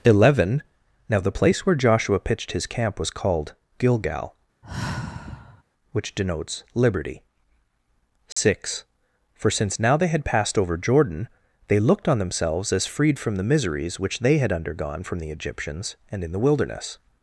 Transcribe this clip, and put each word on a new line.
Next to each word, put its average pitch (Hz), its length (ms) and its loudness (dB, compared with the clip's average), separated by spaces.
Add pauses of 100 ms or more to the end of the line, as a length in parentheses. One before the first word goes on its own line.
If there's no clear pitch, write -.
Eleven, 110 600 6 (460)
Now 113 100 2
the 95 120 0
place - 320 2
where 190 120 2
Joshua 113 420 2
pitched - 360 -4
his 87 120 -4
camp 113 340 -4
was 82 120 -4
called 82 420 -2 (240)
Gilgal, 107 560 0 (1600)
which - 220 -4
denotes 87 500 -4 (120)
liberty; 92 480 0 (1040)
six - 560 -2 (500)
for - 160 0
since 101 300 -2
now 123 180 4
they 180 100 0
had 156 160 -2
passed - 320 -2
over 87 220 2
Jordan, 113 500 2 (400)
they 104 120 4
looked 156 280 2
on 131 120 2
themselves 90 520 -2
as 95 140 0
freed 147 320 0
from 107 200 -4
the 95 120 -2
miseries 87 500 -2
which 92 200 -4
they 139 180 4
had 120 140 0
undergone 78 520 -4
from 92 160 -6
the 78 140 -8
Egyptians, 78 640 -8 (160)
and 92 140 -6
in 80 80 -8
the 101 100 -2
wilderness. 107 540 0 (240)